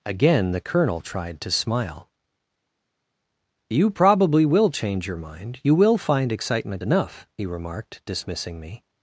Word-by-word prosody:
Again 105 Hz, -, +2 dB
the 90 Hz, 0 st, -4 dB
colonel 170 Hz, -, 0 dB
tried 85 Hz, -3 st, -9 dB
to -, -, -8 dB
smile. 115 Hz, +8 st, -2 dB, 1.6 s
"You 170 Hz, -, +3 dB
probably 190 Hz, -5 st, +5 dB
will 195 Hz, +7 st, +4 dB
change 100 Hz, -8 st, -4 dB
your 90 Hz, -3 st, -6 dB
mind; 85 Hz, +11 st, -13 dB
you 150 Hz, +2 st, +4 dB
will 215 Hz, +5 st, +6 dB
find 135 Hz, -, -1 dB
excitement 110 Hz, -3 st, -4 dB
enough," -, -, -2 dB
he 105 Hz, -, -7 dB
remarked, 85 Hz, -1 st, -10 dB
dismissing 85 Hz, -2 st, -7 dB
me. 80 Hz, -, -15 dB
115 Hz, 140 wpm, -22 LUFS, -, 1.6 s, will